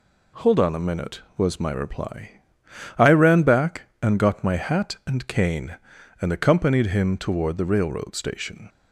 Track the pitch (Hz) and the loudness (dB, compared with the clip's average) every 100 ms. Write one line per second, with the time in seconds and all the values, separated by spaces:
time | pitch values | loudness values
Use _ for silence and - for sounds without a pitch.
0 | _ _ _ - 233 190 87 80 90 82 | _ _ _ 0 2 4 2 0 -4 -6
1 | - - _ - 92 - 82 65 71 - | -8 -14 _ -2 -2 -2 -6 -6 -8 -8
2 | - - 107 _ _ _ _ - - - | -10 -12 -18 _ _ _ _ -20 -16 4
3 | 123 160 160 170 139 120 160 - _ _ | 6 6 6 6 4 2 0 -8 _ _
4 | 113 101 104 - 95 90 - 165 202 - | 0 2 2 0 -2 -2 -2 -4 -4 -10
5 | - 131 - - 87 80 65 87 _ - | -6 -6 -4 0 0 -2 -8 -14 _ -20
6 | - _ 90 85 - 175 151 131 107 101 | -20 _ -4 0 2 2 2 0 0 0
7 | 95 92 - 87 80 85 90 101 82 65 | 0 -2 -2 -2 -2 -2 -2 0 0 -4
8 | - - - - - - 104 _ _ | -8 -10 -10 -10 -12 -14 -20 _ _